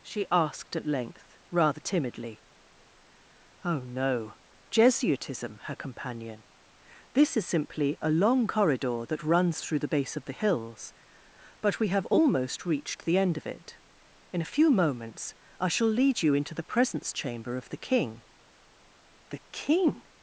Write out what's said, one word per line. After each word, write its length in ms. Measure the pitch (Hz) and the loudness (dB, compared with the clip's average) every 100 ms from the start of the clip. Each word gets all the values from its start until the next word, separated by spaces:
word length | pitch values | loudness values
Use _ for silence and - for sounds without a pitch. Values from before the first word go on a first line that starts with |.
she 240 | - 208 196 | -6 -6 2
asked 440 | 175 156 - - | 2 2 -4 -8
at 100 | 165 | -6
length, 520 | 151 143 117 - - - _ | -2 -2 -4 -10 -20 -20 _
rather 280 | 175 156 143 | 2 2 0
timidly. 640 | - 185 131 - 117 110 _ - _ - - - _ - - - - - | -2 -2 -2 -4 -10 -12 _ -20 _ -20 -20 -20 _ -20 -20 -20 -20 -10
"Oh 160 | 175 151 | -4 -4
no," 540 | 123 127 135 123 107 - _ - - | -4 -2 0 -2 -4 -14 _ -20 -2
jesuitism 880 | - 240 - 208 139 - 131 117 107 | 4 4 4 0 -2 -4 -8 -8 -10
her 100 | - | -10
companion. 680 | 143 139 120 131 117 113 110 - _ - _ - - - | -8 -8 -8 -10 -8 -10 -12 -18 _ -20 _ -20 -20 -4
"This 240 | - 294 226 | 2 2 2
is 80 | |
simply 540 | - 165 143 - 143 156 | 0 -2 -2 -2 -2 0
a 80 | 156 | 0
long 380 | 160 208 262 220 | 4 4 4 0
corridor 580 | 214 190 131 131 120 117 | 2 2 2 0 -2 -4
that 160 | 156 | -4
runs 360 | 151 170 180 160 | 2 4 4 0
through 180 | - 151 | -4 -2
the 100 | 143 | 0
base 260 | 151 135 | 0 -2
of 100 | 147 | -6
the 80 | - | -8
hills, 600 | 131 214 139 113 113 - - - - - - - - | -2 0 0 -4 -14 -18 -20 -20 -20 -20 -20 -20 -2
but 180 | 208 - | -2 0
we 100 | 214 | 0
have 160 | 196 | 0
almost 600 | 185 302 320 151 127 - | 2 4 4 4 0 -4
reached 380 | 180 147 - - | -2 -2 -4 -6
the 140 | - 185 | 0 2
end 200 | 190 143 | 2 0
of 80 | |
it. 340 | - - - - - - - - - | -6 -12 -14 -20 -20 -20 -20 -20 -8
In 100 | 175 | -6
a 140 | 165 | -4
few 160 | - 320 | 2 4
moments 640 | 208 160 123 117 - - - - - | 6 4 0 -8 -10 -14 -14 -20 -4
I 80 | 180 | -2
shall 220 | - 226 | 2 2
lead 340 | 220 269 247 | 4 2 4
you 100 | 156 | 2
into 220 | 143 147 | 2 0
the 80 | 160 | -6
presence 480 | - 233 254 160 - | -2 0 0 -2 -6
chamber 460 | - 135 120 120 127 | -8 -6 -8 -6 -8
of 120 | - | -8
the 80 | - | -12
king." 460 | - 254 127 113 - _ - - - _ - _ _ - _ | 0 0 0 -6 -20 _ -20 -20 -20 _ -20 _ _ -20 _
"The 100 | 135 - | -12 -10
king!" 520 | - - 339 359 175 - _ | -8 2 4 4 0 -14 _